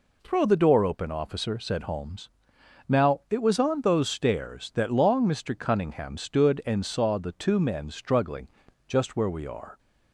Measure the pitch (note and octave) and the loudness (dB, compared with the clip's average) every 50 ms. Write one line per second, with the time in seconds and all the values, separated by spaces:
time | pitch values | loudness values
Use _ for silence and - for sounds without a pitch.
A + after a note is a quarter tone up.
0 | _ _ _ _ _ - F#4 F#4 D#4 G#3 G3+ D#3+ E3+ D#3+ C#3 A2+ G2+ F2+ E2+ - | _ _ _ _ _ -2 0 0 4 4 4 4 6 6 6 6 4 2 -2 -4
1 | F#2 D#2 D#2 D#2 D2+ - - F#2 - A2+ A2 A#2 - - G#2 E2 - - E2 D2 | -6 -6 -6 -6 -6 -6 -8 -8 -6 -6 -6 -8 -4 -4 -4 -4 -4 -6 -8 -8
2 | C#2+ D2+ F2+ - - _ _ _ _ _ _ _ _ - - - _ - C3+ C3+ | -8 -10 -12 -14 -16 _ _ _ _ _ _ _ _ -20 -20 -20 _ 0 2 4
3 | C#3 C#3+ C#3 - _ _ G#3 A#3+ A3+ A3 G3+ B3 C4 D4+ D#4+ D4+ B3 G3+ F3 D#3+ | 4 4 2 0 _ _ -4 0 2 2 2 4 2 0 0 0 2 2 2 2
4 | C#3 - - - - B2+ G2+ D2+ C2 A#1+ B1 - - - _ A#2+ G#2+ A2 A#2+ A#2+ | 2 -2 -4 0 0 0 0 0 -4 -10 -14 -14 -16 -6 _ -2 0 2 2 4
5 | D3 F#3+ A#3+ C4+ B3 F#3 D#3 - - - A#2 _ - - A2+ G2+ F2+ D2+ C#2 - | 4 4 4 4 2 0 0 -2 -4 -8 -8 _ -2 0 0 0 0 -4 -8 -10
6 | D2 C#2 D2 D#2 - - - C3+ C#3+ C#3+ C#3 D3 - B2 A2 G2+ F#2+ - - - | -10 -10 -10 -12 -12 -2 2 4 4 4 4 0 -2 -2 -2 -2 -2 -4 -2 0
7 | A#2 A2 G#2 G2+ F2 F2+ - _ - G3 G#3 G3+ E3+ B2 F2+ D#2 D#2 D2+ - - | 0 0 0 -2 -4 -6 -8 _ -2 0 2 2 2 0 -2 -4 -8 -8 -12 -12
8 | _ - C3 B2 G2+ D2 D2 C2+ C2 - _ _ _ - _ _ _ _ - C3 | _ 0 0 0 2 -2 -8 -10 -12 -16 _ _ _ -20 _ _ _ _ -2 -2
9 | B2 - - A#2 A2 G2 E2+ D#2+ D2 C2 A#1 - - - - _ _ _ _ _ | -2 0 -2 -2 -2 -2 -2 -4 -8 -8 -10 -10 -12 -16 -18 _ _ _ _ _
10 | _ _ | _ _